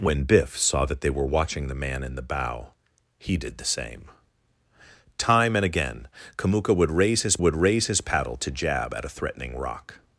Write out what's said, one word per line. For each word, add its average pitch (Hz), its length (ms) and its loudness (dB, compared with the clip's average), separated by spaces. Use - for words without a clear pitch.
When 76 220 2
Biff 95 340 4
saw 67 300 2
that 65 140 -4
they 71 100 0
were 69 160 -2
watching 76 400 0
the 65 80 -6
man 67 260 -6
in 64 140 -8
the 64 80 -10
bow, 62 460 -6
he 95 180 -2
did 60 220 -8
the - 40 -14
same. - 460 -6
Time 117 360 4
and 101 80 4
again, 73 440 -2
Kamuka 101 360 2
would 87 140 4
raise 98 320 2
his - 180 0
would 85 140 4
raise 101 320 4
his 104 160 0
paddle 65 360 -2
to - 140 -6
jab 65 440 -4
at - 100 -8
a - 40 -10
threatening 64 460 -8
rock. 64 440 -8